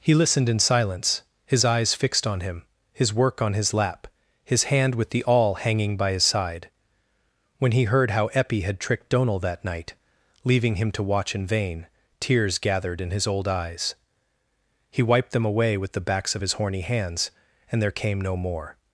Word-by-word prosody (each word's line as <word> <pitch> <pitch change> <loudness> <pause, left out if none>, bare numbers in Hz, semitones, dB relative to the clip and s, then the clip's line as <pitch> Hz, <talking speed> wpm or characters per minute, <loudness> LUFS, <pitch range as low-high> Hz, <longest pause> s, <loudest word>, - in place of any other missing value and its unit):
He 160 - +5
listened 150 -6 +4
in 115 - +1
silence, 110 -4 +3 0.2
his 130 -3 +4
eyes 115 -3 +3
fixed 135 -2 +1
on 105 -4 -2
him, 90 -2 -8 0.3
his 120 -5 0
work 125 +3 +1
on 110 -2 0
his 105 -1 +1
lap, 105 -1 -2 0.4
his 125 -3 +3
hand 130 -2 +2
with 115 -2 -3
the 120 0 -1
awl 120 -4 +4
hanging 105 +1 -1
by 100 0 0
his 95 -2 +4
side. 90 -4 0 0.9
When 130 -3 +2
he 130 +2 +4
heard 130 +2 +3
how 105 +1 +1
Eppy 120 -6 0
had 100 0 -4
tricked - - -3
Donal 125 -5 +2
that 90 -1 -5
night, 85 -2 -7 0.5
leaving 120 -3 +2
him 110 -1 -1
to 105 - -3
watch 100 +2 -1
in 100 -2 -4
vain, 90 -5 -3 0.3
tears 110 -8 +2
gathered 95 -3 -2
in 90 -2 -6
his 100 0 0
old 100 -1 -2
eyes. 85 -3 -3 1.0
He 130 - 0
wiped 120 +1 +2
them 120 -3 +1
away 110 0 +1
with 95 0 -6
the 100 - -5
backs 95 +2 -1
of 110 - -7
his 95 -2 0
horny 95 -3 -4
hands, 95 -6 -2 0.4
and 115 -1 -1
there 100 -1 0
came 100 -1 -3
no 95 -1 -3
more. 90 -3 -7
105 Hz, 195 wpm, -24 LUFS, 95-120 Hz, 1.0 s, He